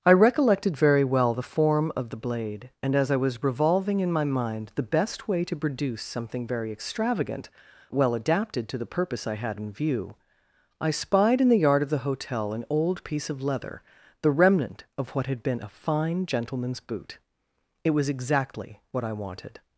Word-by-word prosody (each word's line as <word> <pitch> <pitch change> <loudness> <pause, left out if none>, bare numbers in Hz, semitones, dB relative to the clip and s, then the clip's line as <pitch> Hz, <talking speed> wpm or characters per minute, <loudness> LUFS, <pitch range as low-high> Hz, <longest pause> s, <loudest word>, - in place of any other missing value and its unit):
I 180 - +10
recollected 205 - +5
very 145 -1 +6
well 130 -3 +3
the 125 - -4
form 155 +2 +2
of 125 -3 -4
the - - -9
blade, 115 0 -6
and, 135 +1 0
as 140 0 +3
I 140 - +4
was 130 -2 -1
revolving 175 +9 +2
in 180 -2 0
my 155 -2 +1
mind 115 -6 -3
the 125 - -1
best 160 - -1
way 180 -5 +1
to 175 - -4
produce 140 -6 -3
something 120 0 -6
very 115 -3 -3
extravagant 225 - -3 0.4
well 130 -3 +3
adapted 135 - -1
to 130 - -4
the 120 - -6
purpose 175 -11 -3
I 110 - -3
had 105 -2 -5
in 105 -1 -8
view, 145 +1 -3 0.6
I 160 - 0
spied 205 - +3
in 255 - +6
the 235 - +7
yard 145 -4 +5
of 145 - -2
the 145 -2 -1
hotel 115 -6 -3
an 115 +2 -5
old 165 +4 0
piece 150 -2 -4
of 145 -4 -6
leather, 135 -3 -4 0.4
the 150 - +5
remnant 175 -2 +4
of 135 -2 -4
what 135 -1 -2
had 135 -5 -5
been 125 -3 -1
a 105 - -10
fine 160 - -2
gentleman's 125 -2 -3
boot; - - -9 0.7
it 160 - +3
was 145 -2 +2
exactly 130 -5 -2
what 125 -2 -3
I 110 - -4
wanted. 100 -4 -10
135 Hz, 190 wpm, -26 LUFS, 120-160 Hz, 0.7 s, I